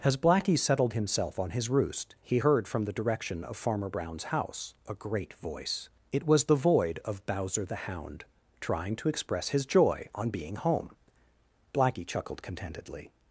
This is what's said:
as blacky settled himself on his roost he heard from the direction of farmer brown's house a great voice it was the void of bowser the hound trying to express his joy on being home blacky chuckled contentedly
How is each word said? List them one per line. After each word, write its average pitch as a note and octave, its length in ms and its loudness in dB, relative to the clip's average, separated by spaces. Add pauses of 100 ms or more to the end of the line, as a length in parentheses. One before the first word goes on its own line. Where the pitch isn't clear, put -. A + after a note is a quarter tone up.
as C3+ 140 4
blacky F3 400 6
settled B2+ 380 2
himself G2+ 480 -2
on F2+ 100 -2
his A2+ 180 -2
roost B2+ 540 0
he B2 160 2
heard B2+ 320 4
from A2 160 0
the G2+ 80 -4
direction A2 500 -2
of - 140 -8
farmer G#2 320 -2
brown's E2 360 -6
house - 500 -6 (120)
a G#2+ 60 -8
great G#2 400 -6
voice - 560 -8 (240)
it C#3 140 -2
was D3+ 180 6
the D3+ 100 6
void C3 480 4
of G2 220 -6
bowser F#2+ 400 -2
the G2 220 -8
hound D2+ 380 -8 (360)
trying F#2 360 -2
to - 120 0
express F#2+ 400 -2
his C#3 160 0
joy C3+ 480 4
on A2+ 160 -4
being F2 280 -6
home - 340 -2 (840)
blacky B2+ 340 2
chuckled - 360 -6
contentedly D#2 680 -10 (200)